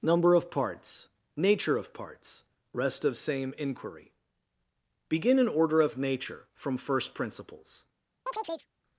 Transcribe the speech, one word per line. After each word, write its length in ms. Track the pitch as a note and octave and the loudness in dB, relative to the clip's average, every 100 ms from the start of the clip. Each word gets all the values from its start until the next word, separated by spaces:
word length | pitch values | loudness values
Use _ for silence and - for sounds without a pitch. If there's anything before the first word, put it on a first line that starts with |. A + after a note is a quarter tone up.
Number 300 | D#3 E3+ F3 | 4 4 6
of 160 | F3 F3 | 4 2
parts: 600 | C#3+ A2+ F2 - - - _ _ - | -2 -2 -4 -8 -10 -14 _ _ -2
nature 400 | F#3+ G#3 - B2 | 2 2 2 0
of 160 | - | -2
parts: 480 | - F#2 - - - _ _ _ | -12 -14 -10 -12 -12 _ _ _
rest 320 | A#2+ C3 - | -4 -2 0
of 140 | D3 A#2+ | 0 0
same 340 | - C3+ C3 C3+ | -2 -2 -4 -4
inquiry. 540 | C#3 B2 G#2+ D#2 - _ _ _ _ _ _ _ _ _ _ | -6 -6 -10 -12 -20 _ _ _ _ _ _ _ _ _ _
Begin 280 | D#3+ G#3 C4 | 0 4 4
in 100 | A#3+ | 4
order 320 | D3+ D#3+ D#3+ | 4 4 4
of 160 | D3+ | 2
nature 520 | B2 C3+ C3 - - - | 0 -2 -2 -4 -10 -18
from 220 | _ C#3+ B2+ | _ -4 -4
first 360 | - C3 - | 0 -2 -2
principles. 720 | - A#2 - G2+ D#2 - - _ _ _ _ - A4+ A4 E4 _ _ _ | -4 -6 -8 -14 -18 -16 -16 _ _ _ _ -8 -6 -6 -8 _ _ _